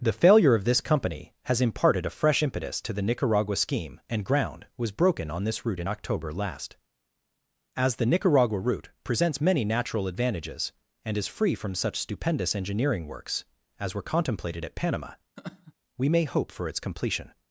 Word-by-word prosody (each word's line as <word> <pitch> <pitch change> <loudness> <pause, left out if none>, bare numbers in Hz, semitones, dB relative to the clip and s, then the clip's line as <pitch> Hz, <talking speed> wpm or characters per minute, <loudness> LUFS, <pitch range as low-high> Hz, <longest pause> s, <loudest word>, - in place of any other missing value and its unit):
The 115 -3 0
failure 175 - +9
of 100 -3 -2
this 125 0 +4
company 90 - -1
has 125 -1 +1
imparted 125 +7 +3
a - - -7
fresh 155 -1 +3
impetus 150 -4 -2
to 115 - -4
the 100 - -4
Nicaragua 105 -2 +1
scheme 75 -7 -1
and 110 -4 -2
ground 140 +5 0
was 115 -4 -3
broken 165 - +2
on 85 +5 -4
this 110 +2 -2
route 100 -7 -2
in 85 +2 -3
October 85 -7 -4
last. 90 -6 -5 1.0
As 130 -1 +2
the 115 - 0
Nicaragua 130 - +4
route 95 - -2 0.2
presents 170 -5 +1
many 155 -4 +3
natural 110 -2 -1
advantages 90 -5 -3 0.3
and 110 -1 -3
is 105 - -1
free 210 -6 +1
from 95 -3 -6
such - - -1
stupendous 160 -9 -1
engineering 100 - -1
works 75 - -5 0.3
as 100 -2 -4
were 100 - -3
contemplated 90 - -2
at - - -12
Panama, - - -3 0.9
we 135 +2 +1
may 170 +1 +4
hope 145 - -2
for - - -5
its - - -2
completion. - - -4
115 Hz, 175 wpm, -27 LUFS, 95-140 Hz, 1.0 s, failure